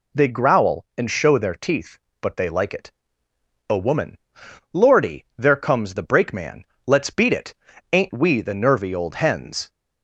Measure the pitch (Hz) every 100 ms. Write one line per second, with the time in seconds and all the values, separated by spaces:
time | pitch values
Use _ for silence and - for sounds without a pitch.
0 | _ 143 139 117 127 180 101 78 _ -
1 | 117 - 151 135 101 85 - 147 - -
2 | _ _ 101 - 90 87 95 - - _
3 | _ _ _ _ _ _ - 101 101 151
4 | 87 92 _ _ - - _ 165 247 240
5 | 110 73 _ - 127 139 - 127 104 95
6 | 87 143 196 98 73 101 _ _ - 139
7 | - - 233 - - _ _ _ _ 180
8 | 196 117 175 120 101 98 123 127 95 92
9 | 85 - 156 90 58 - - _ _ _